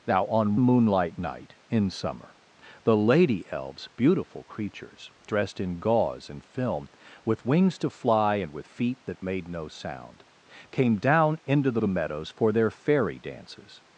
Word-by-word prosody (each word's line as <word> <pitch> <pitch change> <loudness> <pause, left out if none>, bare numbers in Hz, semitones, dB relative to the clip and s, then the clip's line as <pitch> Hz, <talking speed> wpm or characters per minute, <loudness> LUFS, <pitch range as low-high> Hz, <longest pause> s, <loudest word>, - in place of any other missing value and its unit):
Now, - - +2
on 110 -2 +1
moonlight 115 -9 +4
night - - -9
in 110 -4 +1
summer, 85 - -8 0.5
the 115 - +5
lady 115 - +4
elves, 65 0 -9
beautiful - - +1
creatures, 105 -3 -11 0.2
dressed - - -2
in 90 -3 -5
gauze 110 +6 0
and 75 -1 -14
film, 120 - -5 0.4
with 110 0 -2
wings 175 +7 +3
to 155 - -2
fly 110 -5 +2
and 90 -7 -5
with 75 - -12
feet 125 +1 -4
that - - -10
made 95 -2 -5
no 85 -3 -9
sound, 60 -4 -13 0.5
came 120 -5 +2
down 155 - +4
into 140 0 +3
the 115 -3 -2
the 110 -2 +1
meadows 80 -4 -4
for 110 -2 +3
their 110 -2 +2
fairy 145 - 0
dances. - - -15
110 Hz, 160 wpm, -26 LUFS, 90-125 Hz, 0.5 s, the